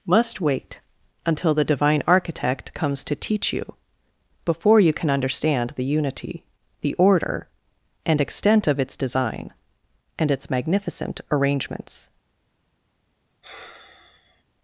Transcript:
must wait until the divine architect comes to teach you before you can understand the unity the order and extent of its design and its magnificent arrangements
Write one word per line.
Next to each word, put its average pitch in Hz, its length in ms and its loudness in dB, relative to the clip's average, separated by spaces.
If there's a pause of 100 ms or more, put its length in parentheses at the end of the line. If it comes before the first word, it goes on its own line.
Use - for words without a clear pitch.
must - 360 0
wait 143 400 -2 (440)
until 160 280 2
the 143 120 2
divine 147 420 2
architect 165 680 0
comes 143 300 -4
to - 120 -2
teach - 380 -4
you - 220 -8 (720)
before 214 340 4
you 170 140 6
can 156 160 -2
understand 135 680 0
the 127 100 -4
unity 147 580 -4 (380)
the 143 140 -2
order - 520 2 (580)
and 151 140 2
extent 208 480 2
of 143 120 2
its 131 180 -4
design 131 540 -2 (680)
and 151 140 0
its - 180 -4
magnificent - 800 -2
arrangements - 840 -4 (2500)